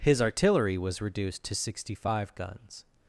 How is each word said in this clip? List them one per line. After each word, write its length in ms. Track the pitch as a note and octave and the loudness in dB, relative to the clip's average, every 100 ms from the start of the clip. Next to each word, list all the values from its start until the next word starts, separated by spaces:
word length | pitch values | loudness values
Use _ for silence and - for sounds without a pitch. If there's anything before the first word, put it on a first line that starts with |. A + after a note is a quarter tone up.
His 180 | D3 C3 | 4 4
artillery 600 | A2+ - G3 F#3 G#2 F#2 | 2 4 4 6 2 0
was 200 | F#2 F2+ | -2 -2
reduced 440 | G#2 G2 F#2+ - | -4 -2 -4 -6
to 120 | - | -8
sixty 380 | - - - - | -6 -4 -6 -10
five 420 | G2+ - A2 G2+ | -4 -2 -2 -4
guns. 520 | - F2+ G2+ - - _ _ | -8 -10 -10 -18 -20 _ _